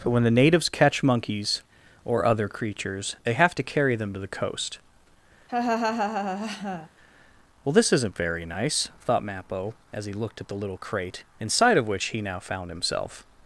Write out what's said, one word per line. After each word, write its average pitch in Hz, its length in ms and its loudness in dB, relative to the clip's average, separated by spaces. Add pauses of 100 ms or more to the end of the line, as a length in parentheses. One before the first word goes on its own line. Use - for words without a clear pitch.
So 117 60 0
when 120 140 4
the 117 80 6
natives 151 360 6
catch - 360 4
monkeys, 110 580 0 (420)
or 117 220 0
other 110 220 4
creatures, 98 760 -6
they 120 100 0
have 170 200 4
to 151 100 -4
carry 139 320 2
them 107 180 -4
to 95 60 -8
the 98 80 -8
coast. - 520 -6 (2750)
"Well, 139 80 0
this 143 180 6
isn't 120 240 2
very 85 300 -2
nice," 95 420 -2 (180)
thought 117 200 2
Mappo, 98 480 -6 (180)
as 104 140 -8
he 101 80 -8
looked 107 260 -6
at - 80 -12
the 101 80 -8
little 101 220 -6
crate, - 460 -6 (180)
inside 220 340 4
of 120 120 2
which 98 180 -2
he 110 160 -4
now 95 180 -4
found 92 300 -8
himself. - 560 -6 (200)